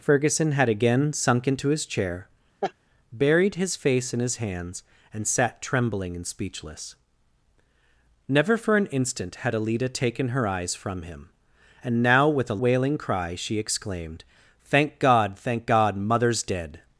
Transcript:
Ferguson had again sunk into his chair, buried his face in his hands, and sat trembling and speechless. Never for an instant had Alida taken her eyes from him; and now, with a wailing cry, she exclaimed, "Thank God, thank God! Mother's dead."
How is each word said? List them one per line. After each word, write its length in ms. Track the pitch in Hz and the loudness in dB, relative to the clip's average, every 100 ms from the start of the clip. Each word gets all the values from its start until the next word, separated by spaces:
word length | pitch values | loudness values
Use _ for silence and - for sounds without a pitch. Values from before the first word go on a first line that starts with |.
Ferguson 520 | - 143 147 - 160 | 4 4 4 2 0
had 140 | 139 123 | 2 2
again 460 | 104 120 123 147 | 4 4 4 2
sunk 340 | 147 - 120 127 | 0 2 2 0
into 220 | 135 139 | -2 -2
his 160 | 156 | -2
chair, 420 | - - 92 87 - _ _ _ - _ _ _ _ | -2 -4 -4 -6 -12 _ _ _ -8 _ _ _ _
buried 460 | 113 139 165 196 175 | 0 4 4 2 0
his 180 | 185 | -4
face 400 | - 147 127 127 | -2 0 0 0
in 60 | 120 | -4
his 160 | 123 - | -2 -4
hands, 480 | 110 90 87 90 _ _ _ | -6 -6 -8 -12 _ _ _
and 140 | 107 104 | -8 -2
sat 340 | - 120 - | 0 0 -2
trembling 540 | - 131 120 101 92 | -4 0 0 -2 -6
and 120 | 87 87 | -8 -10
speechless. 680 | - 95 - 78 76 - - _ _ _ _ _ _ _ _ _ _ _ _ - | -8 -8 -8 -14 -14 -18 -20 _ _ _ _ _ _ _ _ _ _ _ _ 0
Never 280 | 139 160 226 | 2 4 2
for 200 | - 208 | 2 2
an 100 | 202 | 2
instant 500 | 131 131 - 90 - | 0 -2 -4 -8 -4
had 180 | 123 | -2
Alida 340 | 110 110 113 127 | -2 0 0 -2
taken 400 | 127 123 120 131 | -2 -2 0 -2
her 180 | 131 107 | 0 0
eyes 280 | 92 90 | -2 -4
from 280 | - 107 92 | -6 -8 -8
him; 280 | 82 76 71 _ _ _ _ _ | -10 -16 -18 _ _ _ _ _
and 200 | 123 117 | -2 2
now, 260 | 120 131 147 | 6 6 6
with 220 | 147 117 | 2 -2
a 120 | 101 | 0
wailing 360 | 123 127 135 147 | 2 2 0 -2
cry, 380 | - 98 85 | -2 -4 -4
she 240 | 87 - 107 | -8 -4 -4
exclaimed, 640 | 104 - 104 90 80 80 - _ _ _ | -4 -6 -6 -8 -8 -12 -18 _ _ _
"Thank 380 | - 139 147 - | 0 2 2 0
God, 360 | 139 120 104 95 | 4 4 2 -4
thank 280 | 131 117 | -6 -4
God! 320 | 117 113 107 101 | 2 4 4 0
Mother's 440 | 104 117 120 113 | 0 2 2 0
dead." 420 | - 92 80 82 _ | -2 -6 -6 -14 _